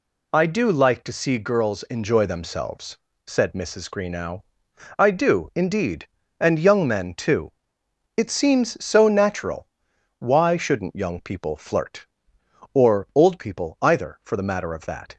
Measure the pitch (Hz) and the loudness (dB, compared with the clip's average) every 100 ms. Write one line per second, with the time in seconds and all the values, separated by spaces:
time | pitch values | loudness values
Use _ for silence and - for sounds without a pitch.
0 | _ _ _ 151 165 190 240 151 131 120 | _ _ _ 2 2 0 0 4 2 2
1 | - - - 123 104 117 110 98 - 120 | -6 -8 -4 -4 0 0 0 -2 -8 -6
2 | 104 117 98 85 82 90 60 - - - | 2 2 2 -2 -8 -8 -8 -10 -16 -20
3 | _ _ - - 98 95 87 98 87 104 | _ _ -6 -2 -2 -2 -8 -10 -12 -10
4 | 90 87 85 92 _ _ _ _ - - | -8 -8 -8 -10 _ _ _ _ -14 2
5 | 208 190 277 98 78 - 180 214 135 78 | 2 4 0 0 -2 -4 -2 -2 -2 -6
6 | - _ _ _ 170 165 175 202 147 104 | -12 _ _ _ 0 4 4 4 2 -2
7 | 90 - - 117 73 _ _ _ _ _ | -4 -6 -2 -2 -2 _ _ _ _ _
8 | _ - 226 - 285 262 240 - - 220 | _ -4 -4 0 2 2 0 -6 2 4
9 | 220 202 208 - 90 - _ _ _ _ | 6 4 0 -2 -8 -8 _ _ _ _
10 | _ _ 120 143 170 175 - 131 95 92 | _ _ 2 2 4 0 0 -2 -2 -6
11 | 90 87 - 95 78 76 - 98 - - | -6 -6 -8 -8 -6 -8 -4 -4 -4 -14
12 | - _ _ _ _ _ - 139 120 101 | -20 _ _ _ _ _ -2 4 4 4
13 | 95 143 180 175 110 92 82 - 139 165 | 0 4 4 2 -10 -8 -10 0 0 0
14 | 78 - - 104 98 95 87 82 - 85 | -2 -14 -8 -4 -4 -4 -6 -8 -10 -12
15 | - | -14